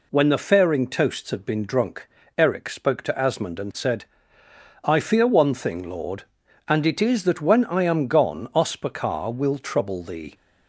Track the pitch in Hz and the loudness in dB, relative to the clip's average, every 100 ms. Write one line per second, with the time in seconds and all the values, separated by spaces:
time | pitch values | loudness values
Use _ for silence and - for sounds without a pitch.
0 | _ 143 147 143 - 202 180 143 127 - | _ 2 2 2 4 4 6 2 -2 0
1 | 147 - - 104 - 107 104 131 98 - | -2 -2 -8 -8 -4 -4 -2 0 -2 -6
2 | - _ _ - 156 101 - - - 127 | -20 _ _ 0 2 0 -10 -4 -2 -2
3 | - - 131 - 95 85 101 - 131 113 | -4 -2 -2 -2 -8 -6 -8 -4 -4 -4
4 | - _ _ _ _ - - _ - 156 | -6 _ _ _ _ -20 -20 _ 0 0
5 | - 220 247 202 143 127 117 85 90 87 | 2 2 4 4 4 0 -4 -6 -8 -8
6 | 78 98 - _ _ _ - 156 151 - | -8 -8 -12 _ _ _ -2 0 0 0
7 | 220 240 180 170 151 233 233 180 175 165 | 0 2 0 0 4 4 4 0 0 0
8 | 127 156 107 76 117 156 165 - - - | 2 2 2 -2 -2 0 0 -4 -8 -4
9 | 117 80 98 120 139 139 - 143 104 92 | -4 -2 -4 -2 -2 -2 -2 -2 -2 -6
10 | 85 85 78 - _ _ | -8 -10 -12 -16 _ _